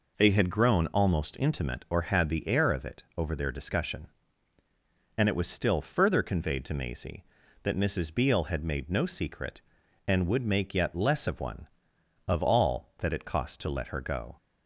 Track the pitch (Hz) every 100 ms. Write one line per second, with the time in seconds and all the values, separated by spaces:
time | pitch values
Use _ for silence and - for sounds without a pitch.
0 | _ _ 104 101 90 107 123 95 82 98
1 | 98 80 - - 147 147 73 64 - 87
2 | - 95 80 80 - 127 147 67 65 -
3 | _ - 78 73 69 65 - 90 - -
4 | 78 _ _ _ _ _ _ _ _ _
5 | _ - 107 87 87 - 120 82 - -
6 | 202 170 - 90 82 67 - 71 62 60
7 | - 76 _ _ _ _ 104 92 101 -
8 | 78 117 135 107 78 82 80 73 69 95
9 | 175 - 76 - - - _ _ _ _
10 | - 95 87 123 117 101 95 92 85 85
11 | 113 151 - 71 64 58 - _ _ _
12 | _ _ - 82 73 117 82 60 - _
13 | 82 76 - 80 62 - - 67 58 71
14 | 65 65 55 - _ _